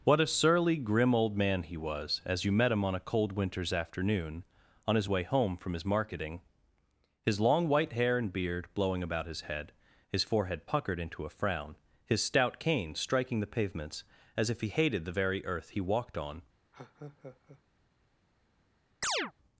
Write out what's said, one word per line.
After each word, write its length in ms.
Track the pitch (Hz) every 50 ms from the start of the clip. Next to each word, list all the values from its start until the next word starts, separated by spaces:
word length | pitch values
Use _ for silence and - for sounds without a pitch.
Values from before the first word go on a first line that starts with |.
| -
What 160 | 127 147 151
a 60 | 160
surly, 520 | 147 - - 156 156 170 175 170 170 165
grim 360 | 156 127 104 104 113 123 127 123
old 240 | 113 113 110 104
man 240 | 101 101 98 98 92
he 160 | 82 78 85
was, 440 | 78 78 78 76 73 76 73 - - -
as 180 | - 92 90 -
you 80 | 101
met 200 | 98 107 120 123
him 120 | 113 104 98
on 120 | 95 92
a 40 | 90
cold 340 | - - - 113 107 98 95
winter's 380 | 101 98 92 - 92 90 -
afternoon 720 | 92 85 85 - - 92 92 104 107 95 82 78 78 87 - _ _ _ _ _ _ _ _
on 80 | - 107
his 120 | 110 98
way 180 | 98 98 92 87
home 340 | - 135 135 120 98 90 -
from 160 | - 95 87
his 100 | 82 82
marketing; 560 | 98 101 107 104 - 90 80 80 78 80 90 - _ _ _ _ _ _ _ _ _ _ _ _ _ _ _
his 180 | _ 120 107 98
long 300 | 107 117 143 170 175 156
white 240 | 139 147 165 -
hair 240 | 120 117 120 123 123
and 160 | 123 120 98
beard 420 | 90 95 90 87 87 87 85 - _
blowing 280 | 101 98 95 92 90
about 240 | 90 82 82 82 78
his 160 | 82 80 -
head, 300 | - - 76 76 73 - _ _ _ _ _ _ _ _
his 160 | - 95 -
forehead 420 | - 117 107 98 90 90 78 -
puckered 360 | - - 147 - - 90 85
into 260 | 85 82 - - 78
a 60 | 76
frown, 460 | - - - 101 90 78 73 76 80 _ _ _ _ _ _
his 180 | _ 117 101 -
stout 360 | - - 139 127 120 - -
cane 340 | - 160 160 123 87 80 95
striking 460 | - - - 131 127 127 - 123 110
the 80 | 104
pavements 560 | - - 120 107 95 - 80 76 78 - - - _ - - - _ _
as 140 | - 113 107
if 100 | 117 -
he 60 | -
hated 380 | 104 - 156 160 156 113 92 80
the 120 | 90 85
very 260 | 98 95 95 95 98 -
earth 240 | 92 90 82 - -
he 100 | - 104
walked 340 | 92 90 101 120 120 - -
on! 280 | 85 73 73 73 82 - _ _ _ _ _ _ - 123 - _ _ 147 147 143 _ - 135 127 _ _ _ 143 _ _ _ _ _ _ _ _ _ _ _ _ _ _ _ _ _ _ _ _ _ _ _ _ _ _ _ _ _ - - 784 508 311 190 _ _ _ _ _